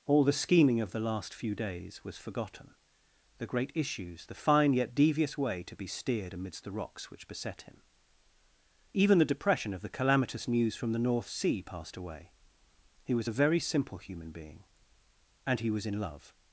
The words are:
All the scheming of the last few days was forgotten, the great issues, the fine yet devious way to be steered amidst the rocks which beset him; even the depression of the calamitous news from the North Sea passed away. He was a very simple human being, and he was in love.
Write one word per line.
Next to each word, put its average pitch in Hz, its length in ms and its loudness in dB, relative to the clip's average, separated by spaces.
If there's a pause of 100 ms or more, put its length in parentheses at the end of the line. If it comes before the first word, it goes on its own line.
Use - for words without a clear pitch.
All 147 180 6
the 135 100 4
scheming 139 480 6
of 104 100 -4
the 113 80 -4
last 110 340 -4
few 110 200 -4
days 90 500 -6
was - 140 -10
forgotten, - 560 -10 (640)
the 117 80 -6
great 127 300 -2
issues, 92 500 -6
the - 100 -14
fine 147 380 4
yet 123 220 0
devious 147 420 4
way 110 260 0
to - 120 -12
be 98 100 -8
steered 98 480 -4
amidst 90 300 -8
the 101 80 -10
rocks - 400 -8
which - 160 -18
beset - 340 -10
him; - 220 -20 (1120)
even 196 240 6
the 143 120 6
depression 135 440 0
of 90 80 -8
the 107 100 -8
calamitous 131 540 2
news 117 280 2
from 117 160 -4
the 113 140 0
North 120 220 0
Sea 127 340 -2
passed 85 360 -10
away. 82 340 -12 (760)
He 131 80 0
was 117 160 0
a 117 140 -2
very 156 180 4
simple - 380 -2
human 82 340 -12
being, 80 320 -14 (840)
and 127 140 0
he 113 100 -2
was 107 160 -2
in 104 140 -4
love. 78 340 -8 (200)